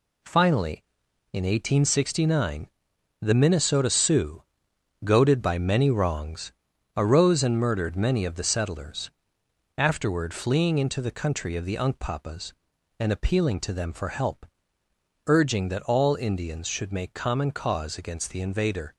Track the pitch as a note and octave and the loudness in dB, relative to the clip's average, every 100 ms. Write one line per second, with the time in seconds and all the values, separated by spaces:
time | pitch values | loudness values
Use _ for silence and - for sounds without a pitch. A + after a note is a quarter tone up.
0 | _ _ - E3 F3+ C3 E2 - _ _ | _ _ -2 2 4 2 0 -6 _ _
1 | _ _ _ G2 F#2 G#2+ - C#3 C#3+ - | _ _ _ -4 0 0 2 2 4 2
2 | C3+ - D#3+ D#3 F#2 D2 - _ _ _ | -2 0 0 2 -2 -4 -12 _ _ _
3 | _ _ A2 A#2+ D3 F3+ - C#3 B2+ - | _ _ 2 4 6 4 2 2 2 0
4 | - D3+ D2+ D#2 _ _ _ _ _ _ | 2 2 0 -10 _ _ _ _ _ _
5 | G2+ G#2+ C#3 C3+ F2+ F2 F2+ G#2+ C#3 A2 | 4 6 6 4 0 0 0 2 2 2
6 | F2+ D2+ D2+ E2 - _ _ _ _ - | 0 -2 -8 -10 -14 _ _ _ _ -2
7 | G#2 C#3+ F3+ D#3+ B2+ A#2 A#2+ G#2 E2+ E2+ | 4 6 6 4 2 2 0 0 -2 0
8 | A2+ B2+ F2+ E2+ - A#2 G#2 D2+ D2 - | 0 0 -2 -4 -4 -2 -4 -6 -10 -12
9 | - _ _ _ _ _ _ - D3 - | -14 _ _ _ _ _ _ -2 0 0
10 | A2+ F2 E2+ - A#2+ C#3+ E3+ D#3 C3+ - | -2 -2 -4 -6 0 0 2 0 0 -2
11 | B2 - D3+ C#3+ - E2+ F2+ G#2 C3 - | -6 -4 -4 -2 -4 -4 -4 -2 -2 -2
12 | - D2+ D#2+ D#2+ - _ _ _ _ _ | -6 -6 -10 -12 -14 _ _ _ _ _
13 | A2 G#2 - F3+ D#3+ F#2 - F2+ E2+ - | -2 0 2 2 2 -2 -4 -4 -6 -6
14 | F#2 - B2+ - - _ _ _ _ _ | -8 -2 -4 -4 -18 _ _ _ _ _
15 | _ _ - D#3 C#3+ A2 F#2 F#2 - B2 | _ _ 2 4 4 0 -2 -4 0 2
16 | C#3+ D3 A#2 F#2+ E2+ D#2+ E2+ - G2+ G2 | 2 0 -2 -4 -4 -8 -8 -8 -6 -6
17 | F2+ - A#2+ B2 C#3+ - B2 F2+ D#2+ - | -6 -6 -4 -2 -2 -4 -4 -4 -4 -8
18 | F2 E2 - F#2 F#2+ G2 G#2+ G2 D2 | -10 -8 -8 -6 -4 -2 -2 -2 -8